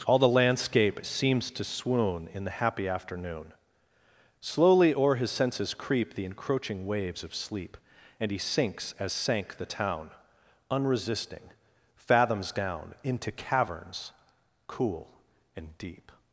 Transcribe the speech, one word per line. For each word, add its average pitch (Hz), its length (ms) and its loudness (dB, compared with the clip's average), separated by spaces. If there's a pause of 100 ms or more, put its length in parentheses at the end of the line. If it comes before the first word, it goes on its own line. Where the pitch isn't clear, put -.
All 131 100 6
the 131 120 6
landscape 123 760 4
seems 131 460 0
to - 120 -8
swoon 98 720 -2
In 98 100 -8
the 95 140 -6
happy 110 300 0
afternoon; 90 640 -6 (840)
Slowly 175 560 6
o'er 139 180 4
his 123 160 0
senses 123 460 -2
creep 123 400 -2
The 98 100 -4
encroaching 98 640 -6
waves 98 360 -4
of 85 120 -14
sleep, - 420 -8 (440)
And 107 100 -2
he 98 80 -4
sinks - 600 -2
as 98 120 -4
sank - 440 -2
the 90 80 -8
town, 85 460 -4 (600)
Unresisting, 120 800 -2 (460)
fathoms 117 560 4
down, 87 500 -4
Into 123 300 -4
caverns 90 800 -2 (560)
cool 98 420 -4 (460)
and 78 220 -14
deep! - 340 -14 (200)